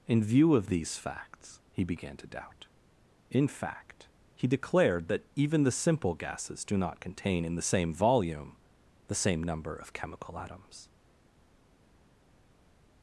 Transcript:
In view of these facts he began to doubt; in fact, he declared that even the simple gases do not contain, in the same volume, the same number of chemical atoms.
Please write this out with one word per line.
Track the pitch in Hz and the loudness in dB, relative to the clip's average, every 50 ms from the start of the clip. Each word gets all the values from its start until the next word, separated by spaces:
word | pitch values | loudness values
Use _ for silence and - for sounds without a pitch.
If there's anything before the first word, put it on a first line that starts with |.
| _ | _
In | - 120 113 107 | 2 2 2 4
view | 104 117 135 156 170 151 | 6 6 6 8 8 6
of | 117 92 | 4 4
these | - 95 85 78 - - | 2 0 0 0 -4 -8
facts | - - - - - - - - _ - - - - _ _ | -8 -8 -8 -8 -8 -12 -16 -20 _ -20 -20 -20 -20 _ _
he | _ - 95 | _ -4 -2
began | 87 87 78 - 71 67 | -2 -2 -6 -8 -12 -12
to | - - | -14 -14
doubt; | - - 64 - - - _ - _ _ _ _ _ _ _ _ _ _ _ _ _ | -12 -12 -12 -12 -14 -18 _ -20 _ _ _ _ _ _ _ _ _ _ _ _ _
in | - 123 147 | 0 2 2
fact, | 135 - - - 80 - - - - - _ - - _ _ _ _ _ | 2 -2 -6 -8 -8 -8 -12 -16 -20 -20 _ -20 -20 _ _ _ _ _
he | - - | -4 0
declared | 123 135 131 - - - 180 175 120 110 87 85 87 | 0 0 0 0 2 2 4 4 4 2 0 0 -2
that | 104 - - _ _ | -2 -2 -2 _ _
even | 143 143 147 160 156 | 0 0 2 4 4
the | 143 127 | 4 4
simple | - - - 170 160 147 - 92 82 | 2 2 2 2 2 2 0 -2 -2
gases | 73 76 69 67 - - - - - - | -2 -8 -10 -8 -8 -10 -12 -10 -12 -4
do | - 104 | -2 0
not | 95 90 82 - - | 0 0 -2 -4 -8
contain, | - 90 - - - 101 92 85 82 | -12 -12 -12 -4 -2 0 0 0 0
in | 82 85 | -2 -4
the | 85 | -4
same | - - - 98 87 82 80 | 0 0 2 2 2 0 0
volume, | 80 101 117 135 123 92 82 78 73 71 - - _ _ _ _ _ _ _ _ _ _ | 2 4 4 4 4 2 0 -4 -8 -10 -14 -16 _ _ _ _ _ _ _ _ _ _
the | - 104 | -6 -4
same | - - 104 90 80 80 | 0 0 0 0 0 0
number | 85 80 80 76 80 78 | -2 -4 -4 -6 -8 -10
of | - - - _ | -10 -12 -14 _
chemical | - - 85 82 - - - 87 | -10 -10 -10 -10 -12 -14 -12 -10
atoms. | 85 - - - - - - - - - _ _ _ _ _ _ _ _ _ _ _ _ _ _ _ _ _ _ _ _ _ _ _ _ _ _ _ _ _ _ _ _ _ _ _ _ _ _ _ _ _ _ _ | -12 -12 -12 -14 -18 -20 -20 -20 -20 -20 _ _ _ _ _ _ _ _ _ _ _ _ _ _ _ _ _ _ _ _ _ _ _ _ _ _ _ _ _ _ _ _ _ _ _ _ _ _ _ _ _ _ _